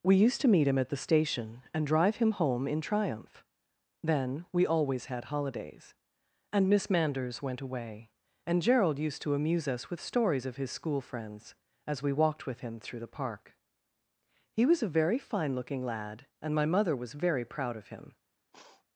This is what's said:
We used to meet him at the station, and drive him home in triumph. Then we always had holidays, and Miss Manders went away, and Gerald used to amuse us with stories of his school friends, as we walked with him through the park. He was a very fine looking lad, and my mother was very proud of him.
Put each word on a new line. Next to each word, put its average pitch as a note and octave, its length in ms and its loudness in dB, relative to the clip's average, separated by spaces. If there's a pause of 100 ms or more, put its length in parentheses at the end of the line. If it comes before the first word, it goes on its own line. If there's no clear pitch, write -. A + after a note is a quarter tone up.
We F#3+ 120 6
used G#3 260 4
to C#4+ 60 4
meet E3+ 200 6
him C3+ 120 2
at B2+ 100 -2
the C#3 80 -2
station, B2+ 640 0 (140)
and D#3 100 0
drive D#3+ 300 4
him A3 160 2
home C3+ 360 0
in D3+ 140 -2
triumph. E3 640 -4 (560)
Then D3 500 0
we F3 140 2
always C#3 400 0
had B2 200 -6
holidays, B2 680 -6 (600)
and G3 160 4
Miss G3+ 200 4
Manders C#3 520 0
went C3 180 -4
away, A#2 500 -8 (360)
and F3 160 2
Gerald F#3+ 360 4
used D3+ 240 -4
to C#3+ 120 0
amuse D#3 340 0
us B2 220 -6
with F3 100 -6
stories E3 460 0
of B2 100 -6
his C3+ 160 -4
school C#3+ 300 -4
friends, G#2+ 520 -10 (320)
as D3 160 -4
we C#3+ 120 0
walked D3+ 320 0
with B2+ 140 -6
him A2+ 200 -8
through - 200 -10
the A2+ 140 -10
park. A#2 440 -8 (960)
He A3+ 100 4
was D#4+ 180 4
a G#3 60 0
very D#3+ 300 2
fine D#3+ 360 -2
looking B2+ 300 -4
lad, A2 400 -6 (160)
and D3+ 140 -2
my D3+ 100 2
mother F3+ 300 2
was B2 300 -6
very C#3+ 200 0
proud B2 300 -6
of G#2+ 140 -12
him. - 260 -14 (800)